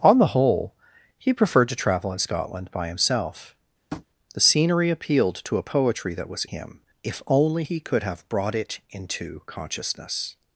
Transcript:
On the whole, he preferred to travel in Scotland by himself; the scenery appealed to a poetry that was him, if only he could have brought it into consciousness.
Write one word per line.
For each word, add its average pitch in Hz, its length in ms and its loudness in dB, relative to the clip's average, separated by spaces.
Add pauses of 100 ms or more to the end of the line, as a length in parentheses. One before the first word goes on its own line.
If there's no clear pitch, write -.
On 220 140 8
the 233 100 6
whole, 123 460 2 (440)
he - 160 0
preferred 131 360 4
to 123 60 -6
travel 95 360 0
in 92 80 -6
Scotland 90 520 -4
by 87 160 -4
himself; 90 680 -4 (800)
the - 80 -2
scenery 170 480 4
appealed 135 460 2
to - 200 -4
a 92 80 0
poetry 120 500 0
that 87 140 -8
was 87 180 -8
him, - 360 -12 (220)
if - 240 -8
only 156 360 2
he 160 200 -4
could 110 240 -2
have 90 240 -8
brought 104 260 -2
it - 240 -4 (120)
into 90 560 -10
consciousness. - 920 -10 (180)